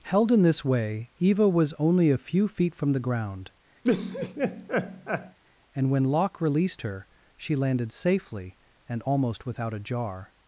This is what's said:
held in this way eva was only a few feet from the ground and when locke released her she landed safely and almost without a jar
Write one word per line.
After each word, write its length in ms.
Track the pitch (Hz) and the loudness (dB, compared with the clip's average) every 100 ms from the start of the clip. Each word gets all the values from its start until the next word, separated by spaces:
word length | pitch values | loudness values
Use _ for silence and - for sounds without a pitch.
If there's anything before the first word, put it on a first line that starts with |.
held 280 | - 196 226 | 2 2 4
in 100 | 233 | 6
this 240 | 175 156 | 6 4
way 460 | 135 123 110 107 120 _ | 0 0 0 -6 -10 _
eva 280 | 180 202 208 | 2 4 4
was 260 | 170 151 - | 4 2 2
only 320 | 156 180 160 | 2 4 4
a 80 | 127 | 2
few 300 | - 180 208 | 0 0 0
feet 260 | - 175 | 0 -2
from 200 | - 143 | 0 0
the 60 | 135 | 0
ground 520 | 123 120 104 95 92 _ _ _ 247 - - 539 508 - 277 - - 247 - - - 202 - _ _ _ _ | -2 -4 -4 -8 -14 _ _ _ 0 0 -2 -8 -10 -4 -6 -6 -4 -4 -4 -14 -8 -8 -8 _ _ _ _
and 160 | 135 131 | -2 0
when 140 | 135 | 2
locke 360 | 131 151 190 - | 2 0 -2 -2
released 420 | 160 143 185 - | 0 0 0 -4
her 260 | 110 95 - _ _ _ | -8 -10 -14 _ _ _
she 200 | - 147 | -4 0
landed 340 | 135 127 113 | 2 0 -2
safely 680 | - 180 190 - 107 92 _ _ _ - | -2 0 0 -4 -14 -14 _ _ _ -10
and 140 | 120 | -6
almost 460 | 131 139 123 110 131 | -2 0 0 -4 -8
without 280 | 117 117 | -6 -6
a 60 | 107 | -8
jar 540 | 104 120 113 92 98 _ | -6 -6 -6 -8 -14 _